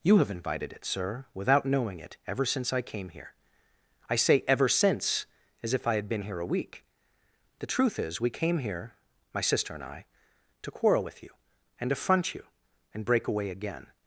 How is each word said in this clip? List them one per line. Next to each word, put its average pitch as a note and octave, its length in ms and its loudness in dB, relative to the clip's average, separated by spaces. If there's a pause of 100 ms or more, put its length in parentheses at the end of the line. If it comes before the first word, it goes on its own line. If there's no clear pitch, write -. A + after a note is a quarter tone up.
"You G3+ 140 8
have A2 140 4
invited D#2 420 -4
it, - 100 -16
sir, G#2 420 -4 (100)
without B2+ 300 2
knowing B2 340 -2
it, - 260 -14
ever G#2+ 180 -2
since B2 300 -2
I B2+ 80 0
came G2 280 -8
here. D#2 240 -16 (760)
I A#2+ 60 0
say - 320 4
'ever C3+ 200 4
since,' - 600 2 (340)
as A#2 140 -2
if B2 100 -4
I A#2 80 2
had G#2+ 160 -2
been G#2+ 140 -2
here F#2+ 160 -6
a E2+ 60 -4
week. D3 380 -6 (760)
The A#2+ 80 -8
truth - 320 0
is, E2 220 -4
we A#2+ 100 2
came E3 280 0
here G#2+ 360 -6 (360)
(my G2+ 100 -2
sister - 340 0
and D2 80 -10
I) C#2+ 220 -12 (580)
to C#3+ 80 -10
quarrel D3+ 340 2
with F2 180 -8
you, - 100 -16 (500)
and B2 100 -2
affront F#3 420 2
you, - 140 -12 (460)
and G#2+ 120 -6
break A#2 200 4
away G#2 240 0
again." F#2+ 380 -8 (180)